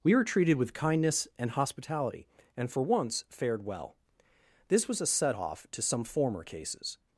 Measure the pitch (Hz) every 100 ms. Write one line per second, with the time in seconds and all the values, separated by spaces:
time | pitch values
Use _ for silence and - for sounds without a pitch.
0 | 156 247 240 202 170 143 120 - 156 160
1 | 160 - - - 120 135 139 - 131 156
2 | 127 - - _ _ - 123 135 139 233
3 | 120 - - - 123 113 101 92 69 _
4 | _ _ _ _ _ _ _ 208 226 220
5 | 165 - 147 104 82 80 - - - 123
6 | 117 160 135 92 80 82 76 - - -
7 | _